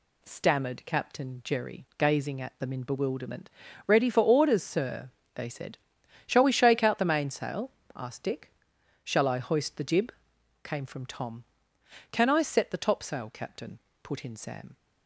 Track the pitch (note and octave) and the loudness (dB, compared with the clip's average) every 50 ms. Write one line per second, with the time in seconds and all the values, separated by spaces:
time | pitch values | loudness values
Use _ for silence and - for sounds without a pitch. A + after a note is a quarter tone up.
0 | _ _ _ _ _ - - - - F3 D3 C#3 C3+ B2+ B2+ A#2+ _ - D#3+ D3 | _ _ _ _ _ -20 -16 0 2 2 2 2 0 -4 -6 -10 _ -4 -4 -4
1 | - _ - - C#3 C3 B2+ B2 - - D3 B2 B2 B2+ - - - _ _ - | -4 _ -10 -10 -10 -10 -10 -12 -6 -4 -4 -4 -4 -8 -12 -14 -16 _ _ 2
2 | D3+ D3+ D3+ D3 C3 C#3+ C3+ C3 C3 B2+ _ _ C3+ B2+ C3 C3 B2 B2+ C#3 C3 | 2 4 4 2 0 -4 -6 -8 -8 -10 _ _ -6 -6 -6 -6 -4 -4 -4 -2
3 | C#3 C3 C3 C3 B2+ - B2 - - - _ - - - - - - - G#3 A3 | -2 -4 -4 -6 -8 -8 -10 -12 -12 -18 _ -20 -20 -20 -20 -12 2 4 4 4
4 | A#3+ B3 - A#3 G#3 - A#3+ C#4 D#4 D4+ B3 F3+ - - - E3 C3+ B2 - A2+ | 4 4 4 4 6 6 6 6 6 6 4 2 0 -2 -4 -4 -4 -4 -6 -10
5 | B2 B2+ _ _ _ _ _ B2+ A#2+ A#2+ - - - - - _ _ _ _ _ | -12 -14 _ _ _ _ _ -10 -10 -10 -10 -12 -12 -14 -14 _ _ _ _ _
6 | _ _ _ - _ - - A#3+ C4 C#4 A#3+ - B3+ A#3+ A#3 A#3 A3+ A3 - - | _ _ _ -20 _ 2 4 6 6 6 4 6 6 6 6 6 4 2 2 2
7 | F#3 F3 D#3 D3+ C#3+ C#3 - - - A#2 B2+ E3 B3 C4+ _ _ _ _ - - | 0 2 2 0 -2 -4 -6 -8 -8 -6 -6 -6 -8 -8 _ _ _ _ -14 -12
8 | B2+ B2 - - - F#3 C4 - - _ _ _ _ _ _ _ _ _ _ _ | -12 -12 -12 -6 -6 -6 -6 -6 -10 _ _ _ _ _ _ _ _ _ _ _
9 | _ - - E3 C#3 C3+ B2 B2+ A#2 - E3 D3+ C3+ - _ - C#3+ - D#3+ F3+ | _ -2 0 2 2 2 0 -2 -2 -2 -2 -2 -2 -4 _ -8 -4 0 0 0
10 | A#3 - _ _ _ _ _ _ _ _ _ _ _ - D#3 D3 C3+ - - C#3 | 0 -2 _ _ _ _ _ _ _ _ _ _ _ -8 -6 -6 -8 -8 -10 -12
11 | B2+ - - - B2+ A#2 A#2 A#2+ A#2+ _ _ _ _ _ _ _ _ _ - - | -12 -12 -8 -8 -8 -8 -8 -14 -18 _ _ _ _ _ _ _ _ _ -20 -20
12 | - _ - - A#3 B3 C#4+ D#4+ D4+ - - A3+ G3 - - E3+ - - G3+ - | -20 _ 0 0 2 4 4 2 0 2 2 0 2 2 -6 -4 0 -2 -2 -2
13 | - - D#3 C3 A2 A2 - - A#2+ - _ - - A2+ A#2 A#2 _ _ _ _ | -4 -8 -8 -8 -8 -8 -10 -10 -12 -10 _ -14 -14 -14 -14 -18 _ _ _ _
14 | _ - C#3+ - - B2 A2+ A2 - A#2 A2 G#2 - - C3 _ _ _ _ _ | _ -8 -8 -8 -8 -12 -12 -12 -12 -12 -12 -12 -14 -16 -20 _ _ _ _ _
15 | _ | _